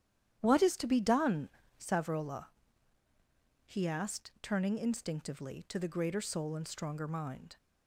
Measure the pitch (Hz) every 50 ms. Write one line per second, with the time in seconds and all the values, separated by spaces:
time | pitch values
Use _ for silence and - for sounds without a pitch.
0 | _ _ _ _ _ _ _ _ - 220 262 320 381 359 - - - 233 254 247
1 | 196 - 233 277 320 277 180 151 135 - _ - _ _ _ _ - - 190 170
2 | 156 165 160 156 151 143 139 - - - _ _ _ _ _ _ _ _ _ _
3 | _ _ _ _ _ _ _ _ _ _ _ _ _ _ - 208 180 170 156 156
4 | 196 214 - - _ - _ _ - - 208 190 185 196 214 220 220 233 233 -
5 | - - 156 156 - - 139 - 143 135 - 160 - _ - 190 180 170 - 175
6 | 165 170 175 208 214 - - 175 151 156 160 156 165 - - - 175 151 147 151
7 | 156 151 165 160 156 139 131 - - 165 - _ _ _ _ _ _